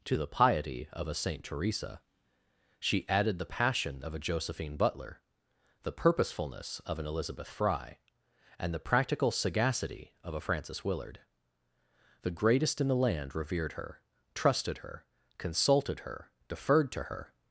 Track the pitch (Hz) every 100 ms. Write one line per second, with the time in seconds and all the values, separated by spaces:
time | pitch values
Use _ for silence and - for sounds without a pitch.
0 | - 87 73 - 123 82 71 62 78 -
1 | 76 76 - 76 - 71 98 - - -
2 | _ _ _ _ _ _ _ _ - 101
3 | - 98 104 87 85 - 123 - 82 69
4 | 78 78 78 82 - - 78 73 110 -
5 | 58 - _ _ _ _ _ _ - -
6 | 165 170 - - 76 52 - - - 80
7 | 76 78 78 78 80 - 104 82 58 -
8 | _ _ _ _ _ - 85 82 - 123
9 | 135 143 127 - 98 82 123 123 71 53
10 | - _ 87 78 - 82 73 78 98 82
11 | 55 - _ _ _ _ _ _ _ _
12 | _ _ 95 85 110 131 151 - 135 127
13 | 127 80 69 - 78 85 78 - - -
14 | _ _ _ - 147 127 - 78 - -
15 | _ _ _ - 90 80 - 139 - -
16 | - - - _ _ 85 - 151 139 -
17 | - 50 - _ _